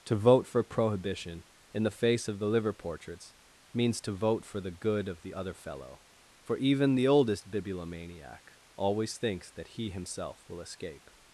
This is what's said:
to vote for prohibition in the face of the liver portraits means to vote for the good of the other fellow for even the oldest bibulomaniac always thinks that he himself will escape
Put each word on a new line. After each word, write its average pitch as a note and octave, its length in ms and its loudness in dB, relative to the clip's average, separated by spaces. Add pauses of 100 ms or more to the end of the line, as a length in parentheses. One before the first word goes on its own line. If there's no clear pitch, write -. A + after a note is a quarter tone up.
to A#2 100 2
vote A#2+ 320 8
for A#2 160 2
prohibition F#2+ 800 -2 (300)
in A2 100 0
the G#2+ 80 2
face A#2 360 2
of G#2 120 -4
the G#2 80 0
liver G#2+ 260 2
portraits - 640 -10 (380)
means A#2 280 2
to A2 100 -6
vote G#2+ 340 0
for - 140 -8
the F#2 120 -6
good G#2 360 -2
of F2 140 -10
the F#2+ 140 -14
other F#2 200 -8
fellow C2+ 480 -12 (420)
for A#2 140 -2
even C#3 380 4
the B2+ 120 4
oldest B2 440 4
bibulomaniac E2+ 1040 -8 (180)
always G#2 420 0
thinks G2 340 -4
that - 180 -14
he A2+ 200 -6
himself F2 580 -8
will F2 140 -10
escape D#2+ 500 -14 (220)